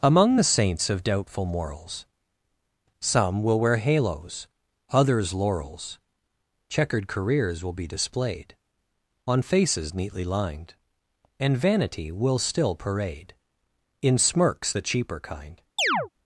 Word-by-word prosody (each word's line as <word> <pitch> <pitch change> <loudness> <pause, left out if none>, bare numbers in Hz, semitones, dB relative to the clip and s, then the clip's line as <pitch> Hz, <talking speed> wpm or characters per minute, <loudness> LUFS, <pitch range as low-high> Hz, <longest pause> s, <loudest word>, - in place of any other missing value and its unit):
Among 185 - +7
the 225 - +6
Saints 95 - +3
of 95 -3 -2
doubtful 100 -3 -2
morals 85 -5 -7 1.0
Some 100 +3 +2
will 110 0 +3
wear 115 +1 +3
halos, 115 - -1 0.5
others 125 -9 +3
laurels. 95 -6 -4 0.7
Checkered 120 -9 0
careers 100 - -1
will 90 - -5
be 90 -1 -8
displayed 115 - -4 0.7
On 125 +1 +2
faces 135 - +1
neatly 95 0 -6
lined, 90 -4 -5 0.6
And 135 -1 +1
vanity 155 - 0
will 130 +6 +1
still 110 - 0
parade 95 -4 -6 0.7
In 130 -2 +4
smirks 175 +7 +3
the 100 - -1
cheaper 120 +5 -2
kind. 75 +4 -14
100 Hz, 115 wpm, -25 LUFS, 90-130 Hz, 1.0 s, Among